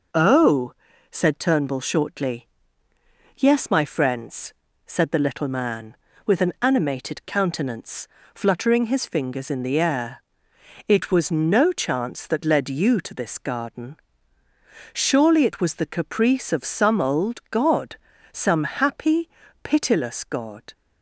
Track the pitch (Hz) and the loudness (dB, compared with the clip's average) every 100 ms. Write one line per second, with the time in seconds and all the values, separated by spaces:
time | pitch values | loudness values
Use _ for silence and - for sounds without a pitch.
0 | _ 160 165 294 302 143 123 _ _ _ | _ 2 4 6 6 2 -2 _ _ _
1 | _ - 160 147 - 156 139 135 - 170 | _ 0 0 0 0 2 0 -4 -2 -2
2 | 151 - 135 117 _ _ _ _ _ _ | -2 -4 -6 -6 _ _ _ _ _ _
3 | _ _ _ _ 269 285 - 175 147 - | _ _ _ _ 2 2 2 0 0 0
4 | 139 120 117 - - _ _ _ - - | 0 0 -8 -16 -18 _ _ _ -8 -2
5 | 165 156 143 - 139 131 123 113 110 - | 0 2 0 -2 -4 -4 -4 -8 -12 -20
6 | _ _ - 185 180 - 262 262 147 131 | _ _ -2 2 2 2 0 2 0 -4
7 | - - - 202 190 - 135 113 - - | -8 -12 -6 -2 -2 -2 -6 -6 -12 -16
8 | - _ _ - 196 180 233 233 220 262 | -18 _ _ -2 -2 0 2 2 2 -2
9 | - 147 131 127 131 135 127 143 170 135 | -2 -4 -4 -6 -6 -4 0 0 0 -2
10 | 120 127 _ _ _ _ - - - 202 | -6 -12 _ _ _ _ -20 -20 2 2
11 | - 180 160 156 160 208 339 - - 131 | 4 0 2 0 2 4 2 0 -4 -2
12 | 123 - - 156 156 151 135 139 208 226 | -4 -8 -4 -2 2 2 0 0 2 2
13 | - - 117 - - 120 117 - 123 151 | -2 -10 -10 -8 -6 -6 -6 -10 -12 -14
14 | _ _ _ _ _ _ _ - - - | _ _ _ _ _ _ _ -20 -14 -6
15 | - 269 311 320 269 - 170 - 165 - | 2 4 6 6 2 0 -4 -2 -6 -4
16 | 160 - 226 262 - 151 - - 214 220 | -6 0 2 2 -2 -4 -4 0 2 2
17 | 135 143 208 233 _ 226 294 180 131 - | 0 0 -2 -6 _ 0 2 0 -4 -16
18 | _ _ _ - - 165 151 - 277 - | _ _ _ -4 0 0 -2 -2 -2 0
19 | 311 320 330 _ - _ - 302 - 196 | 0 0 -2 _ -20 _ -2 -2 2 0
20 | 120 - - 135 113 107 - _ _ _ | 0 -10 -8 -8 -8 -14 -20 _ _ _